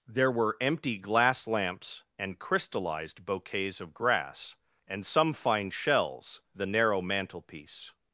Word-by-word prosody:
There 130 +2 +3
were 115 -3 +1
empty 135 -3 0
glass 115 +7 +3
lamps 95 -5 -3
and 95 -2 -6
crystallized 80 +4 -3
bouquets 95 +1 -4
of 85 -4 -12
grass - - 0 0.3
and 95 0 -6
some 155 +4 +4
fine 105 -6 0
shells 65 -6 0
the 100 0 -4
narrow 105 -1 +3
mantelpiece. 90 -5 -6
100 Hz, 125 wpm, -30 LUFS, 95-115 Hz, 0.3 s, some